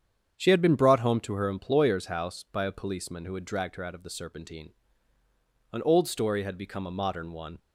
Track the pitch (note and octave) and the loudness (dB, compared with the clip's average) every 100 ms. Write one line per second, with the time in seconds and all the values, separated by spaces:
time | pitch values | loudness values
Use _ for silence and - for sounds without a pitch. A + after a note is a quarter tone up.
0 | _ _ _ _ F3+ F#3 E3+ D3 C3 C3+ | _ _ _ _ 4 6 6 6 6 6
1 | A#2+ A#2 - G2+ G2+ F#2+ - C#3 C#3+ F#2+ | 4 0 0 -2 0 -2 0 4 4 2
2 | - F2 F2 - - G#2 G2 - G2 F#2 | -2 -4 -6 -8 -8 -2 -2 -4 -8 -6
3 | - F2 E2+ F#2 F2 G2+ F2+ - F2+ F2 | -8 -10 -8 -8 -6 -4 -4 -8 -10 -10
4 | E2+ - E2+ F2 E2 E2 D#2 _ _ _ | -14 -12 -12 -12 -14 -14 -16 _ _ _
5 | _ _ _ _ _ _ _ A#2 D3 E3+ | _ _ _ _ _ _ _ -4 2 2
6 | E3+ - A2 G#2 G2 F#2 G2 G2+ F#2 F#2 | 2 -2 0 0 -4 -8 -10 -8 -6 -2
7 | G2 F2 E2 E2 D#2+ E2+ _ | -4 -4 -10 -10 -12 -14 _